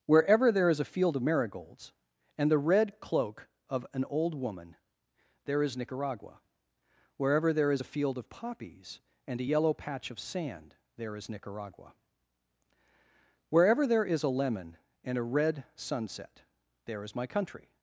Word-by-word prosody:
Wherever 210 +11 +8
there 190 -4 +4
is 160 -3 +3
a 145 - 0
field 180 -4 +1
of 135 - -1
marigolds 125 -6 -2 0.4
and 150 +1 +3
the 155 - +7
red 200 +8 +3
cloak 105 - -2 0.2
of 130 -1 -3
an 130 -1 -1
old 160 +3 -1
woman, 95 - -7 0.7
there 145 +1 +1
is 135 -4 -2
Nicaragua. 130 -1 -6 0.8
Wherever 150 +4 +3
there 150 -2 +3
is 135 -2 +1
a - - -5
field 140 -3 -2
of 125 - -10
poppies 230 - -11 0.3
and 125 - -5
a 125 +2 -3
yellow 155 +1 +4
patch 140 -4 -7
of 115 - -10
sand, 120 - -7 0.2
there 110 -2 -7
is 105 - -11
Nicaragua. 100 -2 -11 1.6
Wherever 205 - +6
there 230 -3 +4
is 165 -6 -1
a - - +3
lemon 115 -11 -2 0.3
and 125 0 -3
a 120 - 0
red 145 +3 0
sunset, 110 -5 -7 0.4
there 105 -2 -7
is 105 - -12
my 125 0 -2
country. 200 +4 -5
140 Hz, 160 wpm, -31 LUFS, 120-160 Hz, 1.6 s, Wherever